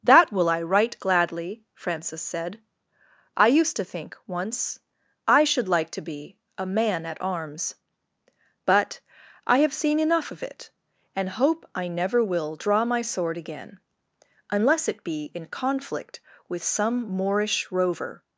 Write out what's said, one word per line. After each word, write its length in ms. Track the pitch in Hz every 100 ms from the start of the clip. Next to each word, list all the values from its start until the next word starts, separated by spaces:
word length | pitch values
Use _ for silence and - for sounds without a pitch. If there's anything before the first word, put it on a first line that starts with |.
"That 280 | - 285 349
will 180 | 196 170
I 120 | 165
right 340 | 165 190 233 -
gladly," 640 | 190 180 170 170 170 226 _
Francis 460 | _ - 165 - 160
said. 360 | - 165 170 214 _ _ _ _ _ _ _ -
"I 100 | 220
used 280 | 285 320
to 80 | -
think, 340 | 185 175 - -
once, 540 | - 175 202 240 - - _ _ _ _ -
I 160 | 262
should 240 | 302 - 185
like 260 | 175 160
to 100 | -
be 360 | 160 147 147 _ _ -
a 80 |
man 400 | 185 202 226 170
at 160 | 160 -
arms; 540 | 190 175 156 151 - - _ _ _ _ _ _ _ _
but 360 | - 202 214 - _ - - - -
I 120 | 254
have 140 | 302
seen 260 | 294 294 302
enough 320 | 311 330 -
of 120 | 170
it, 280 | - - - _ _ _ _
and 160 | - 185
hope 380 | 202 277 330 -
I 140 | 185 180
never 340 | 170 185 240
will 320 | 214 175 156
draw 300 | 156 202 208
my 180 | 240 240
sword 340 | 233 - 170 165
again, 440 | 156 147 95 196 _ _ _ _ _ _ _
unless 360 | 202 233 311 -
it 160 | -
be 280 | - 156 147
in 120 | 170 165
conflict 760 | - 262 269 269 147 - - _ - _
with 160 | 175
some 460 | - - 214 247 214
Moorish 640 | 190 190 202 208 - -
rover. 520 | 185 180 170 131 - _